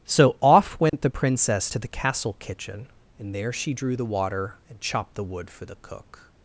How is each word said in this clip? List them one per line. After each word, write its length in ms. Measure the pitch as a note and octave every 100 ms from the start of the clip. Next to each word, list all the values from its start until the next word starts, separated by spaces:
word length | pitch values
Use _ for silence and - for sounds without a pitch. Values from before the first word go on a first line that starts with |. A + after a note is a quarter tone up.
So 300 | - - C#3 -
off 380 | C3+ F3 - -
went 220 | D#3+ D3
the 80 | B2+
princess 640 | - C3+ B2+ - G2+ -
to 100 | A#2
the 80 | A2
castle 460 | - C3+ C3 A2+
kitchen, 560 | G2 - - - G2+ C3+ - _ -
and 160 | G2+
there 200 | G2 A2+
she 200 | A#2+ -
drew 220 | B2+ C3
the 100 | B2+
water 540 | A#2 G2+ F#2+ G2 G2 - _
and 140 | A2+
chopped 340 | - A#2+ G2+
the 80 | -
wood 260 | F#2+ F2+ E2+
for 160 | -
the 120 | - -
cook. 500 | - - - - - _